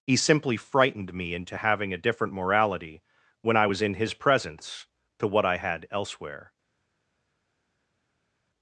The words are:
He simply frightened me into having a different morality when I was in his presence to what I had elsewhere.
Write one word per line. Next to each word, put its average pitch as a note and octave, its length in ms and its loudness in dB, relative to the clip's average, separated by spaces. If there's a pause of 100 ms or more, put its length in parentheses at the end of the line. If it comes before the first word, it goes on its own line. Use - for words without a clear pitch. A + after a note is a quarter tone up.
He C3 80 4
simply C#3+ 420 2
frightened G#2+ 560 2
me F2 200 -6
into F2 240 -8
having G#2 380 -2
a F2+ 60 -6
different A2 360 -2
morality F#2 680 0 (400)
when A2+ 160 2
I G#2+ 100 4
was G2 160 0
in G2+ 120 0
his G#2+ 200 -4
presence - 720 -2 (340)
to A2+ 80 -2
what G2+ 180 2
I F2+ 100 2
had F2 340 -6
elsewhere. E2+ 640 -8 (2000)